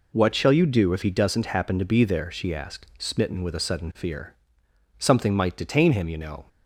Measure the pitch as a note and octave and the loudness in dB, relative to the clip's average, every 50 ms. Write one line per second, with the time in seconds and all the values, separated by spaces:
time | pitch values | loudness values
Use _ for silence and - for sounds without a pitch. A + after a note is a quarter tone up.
0 | _ _ - A2+ G#2+ A2 - - - C#3 C#3 D#3+ F3+ D#3 B2 A#2 G2+ F2 F2 F#2+ | _ _ 0 2 2 2 2 2 4 4 6 6 4 4 4 4 4 4 2 0
1 | - G#2 F#2 A2 G#2 F#2+ - A#2 G#2+ - - F#2 F2+ - F#2+ F2+ F#2+ F#2 A2 A#2 | -2 -2 2 2 0 2 0 -2 -4 -2 -2 -2 -2 0 -2 -2 0 2 4 2
2 | A#2+ G2+ F#2+ D#2 D#2 F2 - - - F#2 D#2+ D2 C#2+ - - - - - - - | 4 2 2 -4 -4 -8 -10 -6 -6 -4 -4 -4 -6 -10 -12 -18 -20 -20 -18 -12
3 | - - - - A2 - - F#2 F2 F2 D#2+ D#2+ - - F#2 D#2 E2 E2 - - | -10 -6 -2 -2 -2 -2 -2 -4 -4 -4 -4 -6 -4 -4 -4 -4 -6 -8 -8 -6
4 | - F2 D#2 C#2+ - - _ _ _ _ _ _ _ _ _ _ _ _ _ _ | -6 -6 -6 -6 -10 -14 _ _ _ _ _ _ _ _ _ _ _ _ _ _
5 | - - C3+ A#2 - G#2+ G2+ G2 F#2 F2+ - - G#2 - - C#3+ E3 F3 C3 G2+ | 2 2 2 4 4 0 2 2 0 0 -2 -6 -10 -2 2 4 4 4 4 2
6 | E2+ E2 E2 D#2 D#2 D2+ D2 - - _ _ _ _ | 0 -4 -6 -8 -8 -10 -12 -14 -16 _ _ _ _